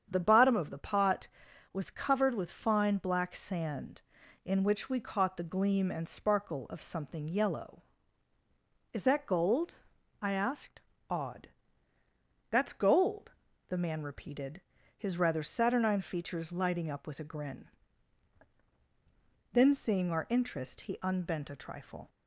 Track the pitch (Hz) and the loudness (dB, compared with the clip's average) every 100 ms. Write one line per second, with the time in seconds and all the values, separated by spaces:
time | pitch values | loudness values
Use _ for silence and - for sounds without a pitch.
0 | _ 185 175 220 254 226 151 - - 202 | _ 0 6 8 8 6 -2 -8 -2 2
1 | 196 - - _ - - _ 190 185 - | 2 2 -4 _ -20 -20 _ -6 -6 -6
2 | - 262 269 233 175 - 226 214 208 202 | 0 4 4 2 -4 -2 0 2 2 0
3 | 185 180 180 - - 180 160 139 131 - | 0 0 -2 -6 -6 -4 -4 -4 -8 -14
4 | _ _ - - - 190 196 208 - 254 | _ _ -20 -16 -2 0 2 0 -2 -4
5 | - 208 190 - 170 190 202 196 190 160 | -2 0 0 0 -4 0 2 2 0 -2
6 | 165 - - 208 - 143 117 - - 165 | -6 -4 0 0 0 -8 -6 -10 -8 -8
7 | 147 160 151 185 214 135 - - _ _ | -6 -8 -4 0 0 -2 -8 -18 _ _
8 | _ _ _ _ _ _ _ _ _ 208 | _ _ _ _ _ _ _ _ _ 0
9 | 254 294 - 175 175 254 349 - _ _ | 2 2 2 2 4 2 0 -8 _ _
10 | _ _ 202 196 208 294 - - _ _ | _ _ -4 -2 -2 -4 -12 -18 _ _
11 | _ 170 131 - - _ _ _ _ _ | _ -4 -4 -10 -18 _ _ _ _ _
12 | _ _ _ _ _ 240 262 - 196 311 | _ _ _ _ _ 0 0 2 6 6
13 | 370 - - _ _ _ _ 180 175 156 | 4 -2 -14 _ _ _ _ -4 -2 -4
14 | 147 - - 143 135 151 _ _ _ _ | -6 -10 -12 -8 -8 -10 _ _ _ _
15 | 196 175 170 156 151 - 233 240 226 202 | -4 2 2 2 -4 2 2 4 2 0
16 | - 175 170 170 160 175 180 175 160 143 | -2 -6 -4 -6 -4 -2 0 0 -2 -6
17 | - 139 151 196 165 - - _ _ _ | -8 -10 -8 -6 -8 -10 -16 _ _ _
18 | _ _ _ _ - _ _ _ _ _ | _ _ _ _ -20 _ _ _ _ _
19 | _ _ _ _ _ 240 269 277 - 196 | _ _ _ _ _ 4 6 4 0 0
20 | 180 165 - 247 240 - 131 - - 165 | 2 -2 0 0 0 -6 -8 -10 -8 -4
21 | 185 185 170 156 143 143 - 139 - 82 | -2 -2 -2 -4 -4 -10 -10 -12 -12 -14
22 | - _ | -16 _